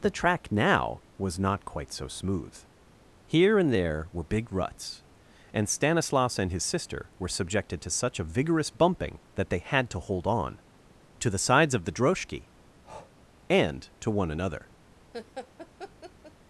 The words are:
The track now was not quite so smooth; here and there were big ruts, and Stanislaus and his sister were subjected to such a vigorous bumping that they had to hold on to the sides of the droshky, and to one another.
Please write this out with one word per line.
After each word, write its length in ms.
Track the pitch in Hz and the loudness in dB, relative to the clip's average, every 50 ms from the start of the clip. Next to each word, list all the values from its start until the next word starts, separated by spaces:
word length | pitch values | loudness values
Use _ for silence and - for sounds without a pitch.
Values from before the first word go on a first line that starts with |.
The 80 | - 202 | 0 -2
track 420 | - - - 170 180 - - - | -2 2 2 2 2 2 -2 -2
now 520 | 107 104 123 190 180 95 62 55 58 - - - - - | 2 2 4 4 4 4 2 -2 -4 -8 -14 -20 -8 -4
was 180 | 98 95 85 | -4 -4 0
not 260 | 92 98 95 98 95 - | 0 0 0 0 -2 -4
quite 280 | - - 82 71 - | -10 -8 -8 -8 -8
so 160 | - - 69 | -8 -10 -10
smooth; 500 | 64 - - - 90 98 85 - - - - - - _ _ - - - - - - - - - | -8 -8 -6 -4 -2 -2 -2 -4 -8 -16 -20 -20 -20 _ _ -20 -20 -20 -20 -20 -20 -20 -20 -8
here 360 | - - 160 180 202 220 202 | 0 4 4 6 6 6 4
and 120 | 180 147 | 4 4
there 380 | 117 95 90 82 76 78 80 85 | 4 2 2 2 0 -4 -6 -6
were 120 | - 87 | -8 -8
big 320 | 80 - 104 110 117 117 98 | -4 0 -2 -2 -2 -2 -2
ruts, 500 | 92 - - - - - - - - - - - - - - - - - - - | -2 -2 -2 -6 -10 -14 -14 -14 -16 -20 -20 -20 -20 -20 -20 -20 -20 -20 -4 -2
and 160 | 110 104 - | -2 0 0
Stanislaus 720 | - - - 147 170 165 147 - - 131 127 120 - - | 0 2 2 4 4 2 2 2 2 2 2 2 0 0
and 140 | 98 90 92 | -2 0 -2
his 100 | 87 - | -2 -2
sister 480 | - - 165 - - - 65 - - - - | -2 -4 -4 -4 -6 -10 -10 -10 -14 -10 -8
were 80 | 90 | -6
subjected 540 | 85 - - 98 82 98 104 - - - 82 | -4 -2 -4 -4 0 -2 -2 -2 -2 -8 -8
to 100 | - 90 | -6 -6
such 300 | - - - 123 - - | -4 -2 -2 -4 -4 -4
a 20 | 90 | -8
vigorous 480 | 80 80 123 143 165 165 160 143 - | -2 -2 -2 0 2 0 0 0 -4
bumping 480 | - - 160 180 180 - 101 - 90 - - - - | 2 4 4 4 4 0 -6 -8 -8 -12 -20 -10 -4
that 140 | - 95 - | -4 -2 0
they 100 | 101 87 | -2 -4
had 300 | - - 147 135 127 113 | -2 0 0 0 0 0
to 80 | - 92 | -6 -8
hold 260 | - - 98 90 82 | -4 -2 -4 -2 0
on 360 | 92 113 110 76 64 - - - - - - - - - - - - - - | 0 0 0 0 -4 -8 -12 -20 -20 -20 -20 -20 -20 -20 -20 -20 -20 -12 -4
to 100 | - 123 | -2 -2
the 80 | 95 | 0
sides 380 | 98 - - 123 139 165 151 127 | 0 2 4 6 6 6 4 2
of 80 | 107 82 | -2 -2
the 80 | 101 | -4
droshky, 580 | 85 - 120 147 185 - - - - 60 - - - - - - - - - - - - - - - - - - - - - - | -2 2 2 2 2 0 -4 -8 -10 -12 -12 -16 -20 -20 -20 -20 -20 -20 -20 -18 -18 -18 -18 -20 -20 -20 -20 -20 -20 -20 -2 2
and 400 | 180 196 135 82 69 65 - - - - | 4 4 4 2 0 -6 -12 -16 -18 -4
to 100 | - 117 | -4 0
one 220 | 107 101 92 80 | 0 2 0 0
another. 380 | 76 80 92 98 73 - - - - - - - - - - - - 233 226 - - 262 247 - - - 320 - - - 349 - - - 311 359 - - - 311 - - - | 0 -2 -2 -2 -4 -6 -12 -16 -20 -20 -20 -20 -20 -20 -20 -16 -16 -16 -16 -12 -14 -14 -14 -14 -18 -20 -20 -20 -16 -18 -18 -18 -16 -20 -20 -20 -20 -20 -20 -20 -20 -20 -20